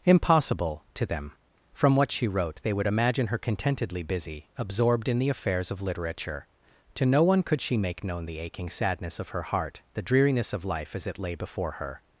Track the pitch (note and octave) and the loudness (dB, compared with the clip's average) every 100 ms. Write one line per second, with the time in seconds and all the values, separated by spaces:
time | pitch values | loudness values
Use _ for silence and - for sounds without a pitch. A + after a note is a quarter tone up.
0 | - F3+ - D#3+ - E2+ E2+ D2+ _ - | 8 6 8 4 4 0 -2 -4 _ -6
1 | A2 D#2 D2 - _ _ _ - C#3 C3+ | -4 -2 -6 -14 _ _ _ 2 4 4
2 | C#3+ - A2 F#2+ E2+ - A2 G2+ G2 G#2+ | 2 2 0 0 -2 -2 -2 0 2 2
3 | A#2+ A#2+ A2+ G#2+ - G#2+ C#3+ C#3 G2+ F2+ | 2 0 -2 -2 -2 -2 -2 -2 -4 -4
4 | E2 F#2 E2 D2+ - - G#2 G2 A#2 A#2+ | -2 -4 -4 -10 -12 -8 -4 2 4 4
5 | A2+ A#2+ C3+ C3 A2 F#2 F#2 F#2+ G2 F2 | 0 0 0 -2 0 0 -2 -4 -4 -2
6 | E2+ E2 - D2 - _ _ _ _ - | -4 -4 -6 -8 -12 _ _ _ _ 0
7 | C3 C3+ F3 F#3+ - D3+ - A#2 F#2 F2 | 2 4 4 4 2 -2 0 0 0 -4
8 | F#2+ F2 E2 D#2+ E2 - F2 - G#2 F2+ | -6 -6 -6 -6 -8 -6 -6 0 0 0
9 | E2+ - F#2+ F2+ E2 F#2+ D#2+ - _ - | -4 -6 -4 -6 -2 -2 -4 -10 _ -8
10 | F2+ C3 C#3 B2+ A2 F#2+ F#2 E2 D2+ G2 | 2 4 4 2 0 -2 -4 -4 -4 -6
11 | G2+ F2+ F#2 E2+ F#2 - E2+ - C#2 C2+ | -6 -6 -6 -6 -6 -4 -4 -4 -10 -10
12 | _ _ | _ _